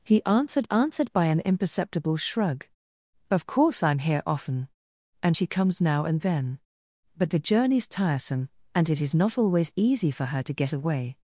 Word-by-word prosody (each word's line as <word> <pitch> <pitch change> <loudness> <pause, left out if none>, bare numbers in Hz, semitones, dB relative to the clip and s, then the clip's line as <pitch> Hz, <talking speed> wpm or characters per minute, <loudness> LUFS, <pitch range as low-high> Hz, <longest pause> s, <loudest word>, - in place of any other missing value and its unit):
He 215 -1 +3
answered 270 +5 +1
answered 275 +5 +1
by 180 -4 +3
an 160 +1 +2
imperceptible 180 -4 0
shrug. 160 - -1 0.6
"Of 185 -5 +1
course 305 +4 +3
I'm 150 -4 +2
here 150 0 -1
often; 135 -3 -3 0.6
and 170 -2 +3
she 180 +3 +1
comes 185 0 0
now 150 -3 +1
and 160 -1 -1
then. 135 -8 -2 0.6
But 180 -4 -1
the 170 - +1
journey's 240 - +3
tiresome, 140 -7 -2 0.3
and 170 -3 +2
it 155 -1 0
is 145 0 -1
not 200 +8 +2
always 175 -9 +2
easy 215 - +2
for 135 0 -5
her 135 0 -3
to 145 +3 -7
get 140 0 -2
away." 140 -4 -4
170 Hz, 175 wpm, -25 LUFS, 145-200 Hz, 0.6 s, He